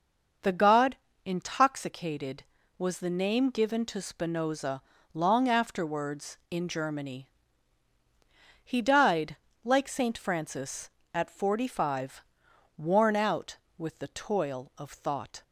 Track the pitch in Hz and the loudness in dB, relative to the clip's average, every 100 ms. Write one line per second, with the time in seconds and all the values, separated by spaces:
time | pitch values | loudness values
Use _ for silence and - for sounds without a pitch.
0 | _ _ _ _ 202 180 208 226 262 - | _ _ _ _ -2 4 8 8 6 -2
1 | _ _ - 185 - - 269 - 170 - | _ _ -6 -6 -6 4 4 4 -10 -8
2 | 170 147 139 139 - _ _ _ 180 170 | -8 -6 -6 -8 -14 _ _ _ -4 -2
3 | 180 175 190 233 269 233 220 226 226 202 | -4 0 0 2 0 0 0 0 -4 -8
4 | - - 170 165 160 156 143 135 _ _ | -10 -6 -4 -2 -2 -2 -4 -6 _ _
5 | _ 160 175 233 262 233 226 - 160 151 | _ 0 2 4 4 2 0 -4 -4 -4
6 | 143 147 - - _ 170 175 165 156 147 | -4 -6 -12 -18 _ -6 -4 -4 -4 -4
7 | 139 131 135 _ _ _ _ _ _ _ | -8 -10 -16 _ _ _ _ _ _ _
8 | _ _ _ _ - _ - 247 226 285 | _ _ _ _ -20 _ -4 -2 4 6
9 | 254 165 156 - _ _ 233 269 277 - | 6 4 -2 -10 _ _ 2 2 2 -2
10 | 240 226 - 170 151 143 139 - - _ | -2 -2 -2 -2 -4 -8 -8 -10 -16 _
11 | _ 170 170 - 196 214 254 - 151 135 | _ -4 -4 -2 0 0 -2 0 0 0
12 | 135 - _ _ _ _ _ - 156 196 | -6 -12 _ _ _ _ _ -8 2 4
13 | 220 208 214 165 - - _ - 160 _ | 4 2 0 -2 -6 -18 _ -10 -10 _
14 | 143 - - 208 143 127 131 - 147 - | -12 -10 -2 -2 -2 -4 -10 -14 -14 -8
15 | 156 139 104 - _ | -4 -4 -6 -16 _